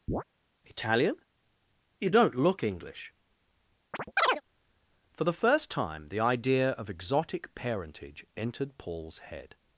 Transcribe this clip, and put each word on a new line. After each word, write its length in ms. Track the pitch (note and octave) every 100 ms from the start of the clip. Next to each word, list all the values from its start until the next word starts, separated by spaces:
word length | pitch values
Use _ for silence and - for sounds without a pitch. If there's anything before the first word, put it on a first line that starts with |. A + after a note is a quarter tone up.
| - A2+ - _ _ _ -
Italian? 500 | - A2+ A#2 E3 D#4+ _ _ _ _ _ _ _ _
You 100 | F#3+
don't 260 | G#3+ A3
look 280 | B2 D#3 F#3+
English." 520 | A2+ F2 C#2+ - - _ _ _ _ _ _ _ _ - - G5 D#5+ D4+ _ _ _ _ _ _ _
For 120 | -
the 140 | D#3+ E3+
first 320 | A3+ D4+ -
time 380 | D3+ F#2+ D#2 D2+
the 120 | G2
idea 500 | A#2 B2+ C3 C3 C3
of 180 | A#2+ G#2+
exotic 640 | F2 F2+ C#3 E3 E3+ -
parentage 720 | - B2 A2 D#2 - C#2+ C#2+ - -
entered 400 | A#2 - C#3 -
Paul's 440 | - E2 D#2+ -
head. 360 | - D2+ - - _